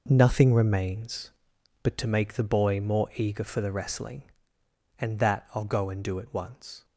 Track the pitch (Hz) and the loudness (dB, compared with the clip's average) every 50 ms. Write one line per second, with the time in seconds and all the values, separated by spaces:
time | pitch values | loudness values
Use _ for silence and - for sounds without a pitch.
0 | _ - 135 127 123 123 - - 139 131 120 117 113 110 104 95 92 92 92 107 | _ 4 6 6 8 6 8 6 6 6 6 4 4 4 2 0 -2 -4 -6 -8
1 | 113 117 - - - - _ _ _ _ _ _ _ _ _ _ _ 113 - - | -10 -10 -12 -12 -12 -16 _ _ _ _ _ _ _ _ _ _ _ -4 -4 -2
2 | - 113 107 110 107 107 - - 113 104 113 104 104 101 98 98 101 107 107 107 | -4 -2 0 0 -2 -2 -2 -4 -2 0 2 2 2 2 0 0 -2 0 0 0
3 | 107 - - - 110 104 101 - 104 - - 117 104 98 95 98 92 - - - | -2 -2 -4 -4 -4 -4 -4 -6 -8 -6 -4 -4 -4 -2 -4 -6 -6 -6 -10 -10
4 | 113 110 - 139 - - _ _ _ _ _ _ _ _ _ _ _ _ _ _ | -10 -12 -12 -14 -16 -20 _ _ _ _ _ _ _ _ _ _ _ _ _ _
5 | - 113 110 101 120 107 101 - - _ - 110 107 104 - 104 98 95 95 98 | -6 -6 -2 2 2 2 2 0 -6 _ -8 -8 -4 -2 -2 -2 -2 -2 -6 -6
6 | 101 104 92 92 113 - - 95 87 - 123 _ - - - - _ _ _ | -6 -6 -6 -6 -8 -6 -8 -8 -8 -8 -16 _ -18 -20 -20 -20 _ _ _